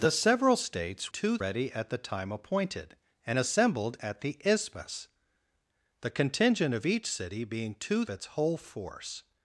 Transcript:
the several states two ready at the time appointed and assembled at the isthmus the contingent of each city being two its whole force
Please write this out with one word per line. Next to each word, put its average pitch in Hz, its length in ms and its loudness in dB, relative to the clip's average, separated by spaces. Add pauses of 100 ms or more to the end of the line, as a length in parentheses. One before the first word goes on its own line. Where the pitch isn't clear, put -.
the 160 80 6
several 247 480 4
states - 560 -6
two 226 360 -2
ready 113 300 -2
at 113 160 -4
the 123 80 -2
time 98 340 -6
appointed 107 640 -4 (320)
and 120 100 0
assembled 127 640 2
at 104 200 -6
the 143 240 -4
isthmus - 640 0 (920)
the - 160 -6
contingent 156 580 4
of 113 140 0
each 226 200 0
city 101 360 -6
being 113 320 -4
two 226 340 -2
its 101 180 -10
whole 156 300 0
force - 680 -12 (200)